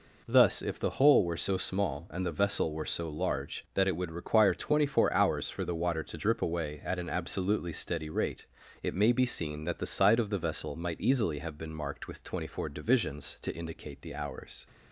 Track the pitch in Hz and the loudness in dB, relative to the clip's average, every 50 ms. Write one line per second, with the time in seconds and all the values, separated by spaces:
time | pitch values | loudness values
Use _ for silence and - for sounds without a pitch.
0 | _ - - - _ - 117 131 117 95 - - - 98 92 - - 92 - - | _ -20 -20 -20 _ 4 6 6 6 6 4 0 -2 -2 -2 0 -2 -2 2 4
1 | 131 147 139 117 92 85 85 82 - - 95 92 - - - 98 101 78 69 71 | 6 6 6 6 4 2 0 0 0 0 0 0 0 0 2 2 0 0 -2 -6
2 | 80 - - 90 92 90 78 87 101 101 - - 92 80 78 78 76 - - - | -8 -6 -4 -2 -2 -2 2 0 0 2 2 0 0 0 0 -4 -4 -4 -4 -4
3 | 85 80 73 78 90 90 71 67 80 80 - - - _ _ 95 95 95 85 85 | -4 -4 -2 -2 0 0 0 -2 -4 -8 -10 -12 -12 _ _ 0 0 0 0 -2
4 | 90 80 80 85 - - - - 107 98 87 - - - 147 151 151 139 - 120 | -4 -4 -4 -8 -4 2 4 6 6 6 4 0 0 0 2 2 2 2 4 2
5 | 107 - - 95 101 90 78 73 73 - - - 92 80 85 82 85 87 82 80 | 4 4 4 4 2 2 2 -2 -4 -6 -4 -4 -4 -2 -2 0 0 0 -2 -2
6 | 76 - - 80 - 104 113 - 92 82 85 85 80 73 76 71 - 85 92 87 | -4 -6 -8 -2 0 0 2 2 0 -2 0 -2 -2 -4 -6 -6 -4 -4 -4 -4
7 | 87 80 73 90 87 - - 98 92 95 107 73 78 87 80 - - - 90 80 | -2 -2 -4 -2 -2 -2 -2 0 0 2 0 0 0 -4 -4 -4 -4 -2 -2 -4
8 | 80 78 82 104 101 80 65 - - _ _ _ - - - - - - 90 92 | -4 -4 -2 -2 -2 -2 -4 -8 -16 _ _ _ -20 -20 -16 -4 -4 -4 2 2
9 | 104 117 120 123 127 123 - - 85 76 76 76 76 85 82 - - - - - | 2 4 4 2 2 0 0 -2 -2 -2 -4 -4 -4 -4 -2 -2 0 0 2 4
10 | 95 101 113 117 110 101 104 90 80 80 78 - - 78 73 82 82 87 85 - | 4 4 4 4 2 0 -2 -2 -2 -2 -2 -2 -4 -4 -4 -4 -4 -4 -4 0
11 | - 117 135 123 110 85 76 71 78 82 76 73 80 80 80 78 73 71 73 - | 2 2 2 4 2 0 0 -2 -4 -6 -6 -6 -8 -6 -4 -4 -4 -6 -6 -8
12 | - - 80 - _ - - 90 80 78 - - 85 76 73 78 76 101 131 120 | -10 -10 -10 -10 _ -6 -4 -4 -4 -4 -4 -4 -4 -4 -6 -6 2 2 2 2
13 | 98 78 71 71 - - - - - 98 - 85 82 80 80 - - 76 69 67 | 2 -2 -4 -4 -6 -6 -6 -4 -6 -4 -4 -4 -6 -6 -6 -8 -8 -10 -10 -8
14 | - 82 71 71 76 71 65 - - - - - - _ - - - - | -8 -8 -6 -4 -4 -4 -6 -8 -10 -10 -10 -12 -12 _ -18 -20 -20 -20